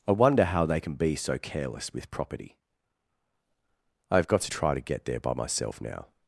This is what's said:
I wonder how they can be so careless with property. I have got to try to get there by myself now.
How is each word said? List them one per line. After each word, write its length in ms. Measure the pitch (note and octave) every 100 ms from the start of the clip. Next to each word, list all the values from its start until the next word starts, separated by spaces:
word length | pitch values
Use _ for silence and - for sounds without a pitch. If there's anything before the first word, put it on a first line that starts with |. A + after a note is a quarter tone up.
| -
I 60 |
wonder 320 | G2+ B2+ C3+
how 200 | F2+ F2
they 140 | D#2+ D#2+
can 160 | E2
be 200 | C#2 D#2+
so 220 | D2 - C2
careless 560 | - D#2+ C2+ G#1+ -
with 160 | B1 -
property. 480 | - - - G1+ _ _ _ _ _ _ _ _ _ _ _ _ _ _ _ _
I 60 |
have 120 | F#2 E2+
got 140 | G2+
to 100 | -
try 240 | - D2+
to 80 | C2+
get 240 | C2 C#2
there 140 | - A#1+
by 140 | B1+
myself 480 | B1 A#1+ - G#1+ -
now. 280 | A1 G1+ - _